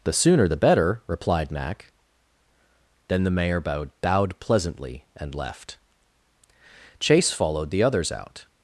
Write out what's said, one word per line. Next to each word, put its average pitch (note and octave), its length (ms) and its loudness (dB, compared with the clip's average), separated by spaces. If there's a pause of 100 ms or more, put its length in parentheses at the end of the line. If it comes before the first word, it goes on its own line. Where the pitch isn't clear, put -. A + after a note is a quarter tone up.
"The D#2 100 -2
sooner D#3+ 340 4
the D#2 100 0
better," A2 500 2
replied E2 460 -2
Mac. C#2+ 400 -10 (1160)
Then F#2 160 0
the F#2 60 2
mayor F2 300 0
bowed D2 300 -6 (100)
bowed F#2 400 0
pleasantly E2 640 -2 (100)
and C#2+ 200 -10
left. C2 420 -10 (1200)
Chase E3 320 4
followed D#2 380 -2
the F#2+ 120 0
others A2 280 0
out. - 360 -14 (180)